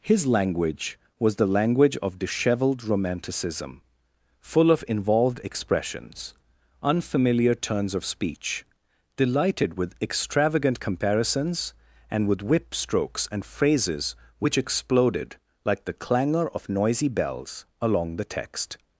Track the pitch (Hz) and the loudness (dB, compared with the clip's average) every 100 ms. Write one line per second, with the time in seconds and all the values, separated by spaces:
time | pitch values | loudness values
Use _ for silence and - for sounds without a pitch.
0 | - 214 139 110 95 85 82 76 - - | 4 2 4 4 2 2 0 -2 -10 -10
1 | _ _ 110 104 101 98 113 123 143 135 | _ _ 0 4 2 4 2 4 4 4
2 | 95 92 92 - 123 120 135 131 110 101 | -6 -4 -6 0 0 2 0 0 -2 -2
3 | 92 90 - - 90 78 69 65 _ _ | 0 -4 -6 -6 -6 -6 -10 -14 _ _
4 | _ _ _ _ - 156 165 160 - 107 | _ _ _ _ 0 4 4 4 2 -2
5 | 98 110 127 120 - - - 87 - - | 2 2 2 -2 -8 -8 -2 -2 -2 -12
6 | 58 - - _ _ _ _ _ 139 170 | -14 -16 -16 _ _ _ _ _ 0 0
7 | - 147 127 120 120 117 - 107 101 92 | 0 2 4 4 2 2 -2 -2 -2 -2
8 | - - 92 71 - - - _ _ _ | -4 -4 -6 -4 -8 -8 -12 _ _ _
9 | _ - 127 131 185 - 92 85 90 - | _ -2 0 2 0 0 -2 -2 -6 -4
10 | 110 - - 143 156 156 135 120 - 90 | -4 -4 0 2 2 2 0 0 -4 -2
11 | 101 107 117 135 156 175 - - _ _ | 0 2 0 -2 -2 -4 -8 -12 _ _
12 | _ 110 104 98 101 156 - - - 98 | _ -2 0 0 2 0 0 -8 -2 -2
13 | 71 - - 104 - - 143 147 95 73 | -2 -4 -6 -6 -8 0 2 2 0 -4
14 | - - - _ 143 139 127 - - 127 | -6 -8 -20 _ 0 0 0 -4 2 2
15 | 123 85 64 - _ _ - 101 - - | 4 0 -8 -14 _ _ -2 -2 -4 -10
16 | - 123 139 165 170 - - 98 107 117 | -2 0 2 0 -2 -6 -4 0 2 2
17 | 143 95 76 64 65 - - _ 117 95 | 0 0 -2 -4 -10 -14 -18 _ 0 0
18 | 85 85 104 - - - - - _ | 0 -6 -6 -6 -6 -8 -8 -12 _